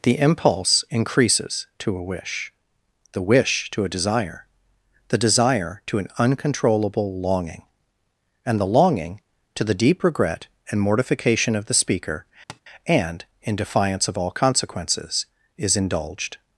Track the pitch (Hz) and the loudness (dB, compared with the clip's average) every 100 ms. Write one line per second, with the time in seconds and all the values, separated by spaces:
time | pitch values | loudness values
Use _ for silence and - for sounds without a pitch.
0 | 127 127 143 165 - 92 90 - - 117 | 2 4 2 4 2 2 0 0 0 -4
1 | 110 - 117 - - - - _ - 90 | 0 2 2 2 -2 -10 -12 _ -6 -4
2 | 90 87 - - - _ _ _ _ _ | -6 -8 -8 -10 -12 _ _ _ _ _
3 | _ 101 92 127 - - - - 95 95 | _ -6 4 4 4 -4 -6 -4 -4 -2
4 | 98 117 90 - _ _ _ _ _ _ | -2 -2 -4 -12 _ _ _ _ _ _
5 | _ 101 113 127 120 123 82 98 - 110 | _ 0 2 4 4 2 -2 -10 -4 -4
6 | 90 - 120 139 147 135 123 110 104 110 | -4 0 0 2 -4 0 2 2 0 -2
7 | 101 92 92 95 82 82 _ _ _ _ | -4 -4 0 0 -2 -12 _ _ _ _
8 | _ _ _ _ 123 110 95 120 180 117 | _ _ _ _ -2 0 2 4 4 2
9 | 78 101 _ _ _ - 107 95 117 180 | -6 -12 _ _ _ -4 -2 2 2 4
10 | 180 147 90 85 - _ - 104 101 107 | 0 2 -2 -2 -12 _ -6 0 2 2
11 | - 143 123 113 - 107 107 - - 95 | 0 0 2 2 0 -2 0 0 0 -2
12 | - 78 - _ - - - - - 160 | -4 -8 -10 _ -20 -20 -20 -12 0 0
13 | 85 85 - _ - 104 101 - 98 95 | 0 -8 -16 _ -6 -4 0 2 2 0
14 | - 98 87 - 131 127 - 92 82 - | -2 -2 -4 0 0 0 -4 -10 -6 -6
15 | - - - _ _ - 104 104 95 85 | -4 -8 -8 _ _ -8 -2 0 0 -2
16 | 76 82 - - _ | -4 -10 -12 -12 _